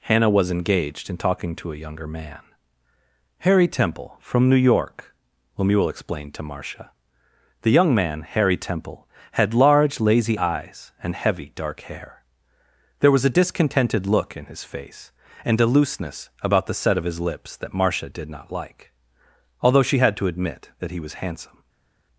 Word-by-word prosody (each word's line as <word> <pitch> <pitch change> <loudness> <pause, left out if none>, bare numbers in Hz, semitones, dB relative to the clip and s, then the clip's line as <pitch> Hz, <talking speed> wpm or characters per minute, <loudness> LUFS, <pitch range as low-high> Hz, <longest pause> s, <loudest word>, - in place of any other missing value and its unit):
Hannah 110 -1 +3
was 100 -3 +3
engaged 85 -4 -2
in 90 - -6
talking 85 -2 -2
to 85 - -8
a 75 +1 -11
younger 75 0 -10
man. 80 -1 -11 1.0
"Harry 185 0 +5
Temple, - - -3
from 125 +1 +2
New 130 - +6
York," 130 -2 +2 0.4
Lemuel 100 +1 +2
explained 75 -1 -9
to - - -9
Marcia. 70 -2 -11 0.7
The 110 - +2
young 165 +1 +6
man, 85 -8 0
Harry 95 +3 +1
Temple, 85 -3 -8 0.3
had 110 +1 +2
large 145 +3 +5
lazy 110 0 +2
eyes 90 -3 -5
and 85 0 -5
heavy 85 -9 -2
dark - - -7
hair. - - -14 0.8
There 145 - +7
was 135 -1 +3
a 135 +6 +4
discontented 140 - +1
look 105 +1 0
in - - -11
his - - -11
face, 70 - -13 0.3
and 115 0 +1
a 115 - +6
looseness 130 - 0
about - - +2
the - - -4
set - - +1
of - - -2
his 85 -1 -4
lips 85 0 -6
that - - -10
Marcia 95 -1 0
did 75 - -10
not 75 - -14
like, - - -10 0.7
although 135 +2 +6
she 135 - +1
had 125 -5 +4
to 95 - -1
admit 90 -5 -5
that 90 -1 -7
he 90 - -6
was 75 +3 -9
handsome. 85 -3 -10
95 Hz, 170 wpm, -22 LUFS, 85-125 Hz, 1.0 s, There